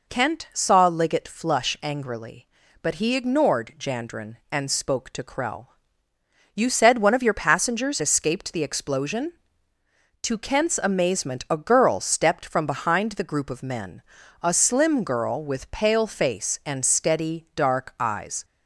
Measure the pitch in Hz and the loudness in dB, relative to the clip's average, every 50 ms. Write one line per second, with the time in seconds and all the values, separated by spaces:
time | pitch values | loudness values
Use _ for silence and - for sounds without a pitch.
0 | _ _ - 240 254 302 330 - - - _ - - - 208 185 185 180 170 160 | _ _ -2 0 0 0 0 -4 -8 -10 _ -6 2 4 6 6 6 6 4 2
1 | 165 160 - - _ - - - - 165 151 127 - - - - - 151 143 143 | 0 2 0 -2 _ -6 -16 -6 -2 0 0 0 0 -4 -6 -6 -6 -6 -6 -6
2 | 139 127 120 110 113 120 117 113 _ _ _ _ _ _ _ _ - 165 160 - | -6 -8 -8 -10 -10 -14 -16 -20 _ _ _ _ _ _ _ _ -4 -4 -2 0
3 | 214 233 254 269 240 247 254 302 302 214 147 117 113 - - - - 139 127 120 | -2 0 0 0 -2 0 2 4 4 4 2 0 -2 -6 -14 -8 -6 -4 -4 -4
4 | 120 113 - 113 107 107 113 _ _ _ 147 143 139 139 - - - - 139 123 | -6 -8 -10 -10 -10 -12 -14 _ _ _ -6 -4 -2 -2 -4 -4 -2 -2 -2 -2
5 | - - - - 123 - - - 127 110 - - 123 _ _ _ _ _ _ _ | -4 -8 -12 -12 -12 -10 -8 -6 -6 -6 -6 -8 -14 _ _ _ _ _ _ _
6 | _ _ _ _ _ _ _ _ _ _ _ 196 220 254 - - 226 226 247 247 | _ _ _ _ _ _ _ _ _ _ _ -2 -2 0 2 6 6 6 6 6
7 | 202 202 226 262 254 220 202 - - 156 156 180 - - 240 220 262 277 285 - | 4 4 4 4 2 0 0 2 4 2 4 4 2 -2 -2 -2 -2 -4 -2 -2
8 | 151 - - - - 151 165 196 - - - 170 147 139 - - - - 139 135 | 0 0 0 0 0 0 -2 -2 -6 -8 -4 -4 -4 -4 -4 -8 -4 -2 -2 -2
9 | 139 147 208 226 285 339 339 _ _ _ _ _ _ _ _ _ _ _ _ _ | -2 -2 -4 -4 -4 -6 _ _ _ _ _ _ _ _ _ _ _ _ _ _
10 | _ _ _ _ - - 233 214 - - 269 277 320 330 - - - 202 196 185 | _ _ _ _ -4 -4 -4 -4 -2 -2 0 0 0 0 -2 0 0 0 2 2
11 | 175 180 190 185 - 139 127 123 - _ 165 151 151 - 240 247 240 156 104 92 | 2 2 0 -2 -4 -6 -8 -8 -4 _ -4 -4 2 4 6 6 6 4 2 0
12 | - - - - - 160 170 - - - - 175 156 143 143 - - 170 165 185 | -2 -4 -2 2 2 2 2 0 -10 -4 -2 -2 -2 0 -4 -2 0 0 2 2
13 | 214 226 208 - 185 - 151 147 143 - 131 - - 131 127 117 101 92 92 117 | 0 -2 -4 -6 -6 -2 -2 -4 -4 -4 -8 -8 -6 -8 -6 -6 -8 -10 -12 -18
14 | _ _ - - - - _ _ - 226 - - - - 247 262 311 330 302 262 | _ _ -20 -20 -20 -20 _ _ -2 0 2 2 2 2 4 2 2 4 2 0
15 | 180 - 127 117 113 110 117 147 156 143 135 131 - _ - - 214 214 220 226 | 0 -2 -2 -2 0 -2 -2 -4 -4 -6 -6 -6 -6 _ -6 0 0 2 2 2
16 | 226 208 - - 170 135 110 92 - - - - _ 156 143 135 127 - - - | 0 -2 0 0 0 0 0 -2 -6 -6 -6 -6 _ -6 -4 -2 0 0 0 2
17 | - 165 160 160 160 160 165 165 _ _ _ - 147 131 127 131 - - _ - | 2 0 0 0 0 -4 -6 -8 _ _ _ 0 2 2 2 0 -4 -8 _ -4
18 | 123 113 104 95 80 78 - - - _ _ _ _ | -4 -2 -2 -4 -8 -10 -10 -12 -12 _ _ _ _